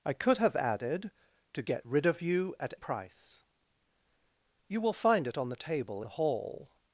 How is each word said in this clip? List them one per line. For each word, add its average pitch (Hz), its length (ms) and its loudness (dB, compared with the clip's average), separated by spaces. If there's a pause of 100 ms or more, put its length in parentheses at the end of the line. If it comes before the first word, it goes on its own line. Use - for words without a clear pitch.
(I 147 100 0
could 240 260 2
have 214 160 2
added, 131 560 -2 (420)
to - 80 -4
get 120 240 -2
rid 139 220 2
of 170 160 0
you 180 360 0
at 139 160 -6
price.) - 680 -10 (1300)
"You 208 100 -2
will 220 140 2
find 214 340 4
it 120 100 -2
on 127 120 0
the 147 100 -6
table 117 420 -4
the - 180 -8
hall." 131 480 -2 (240)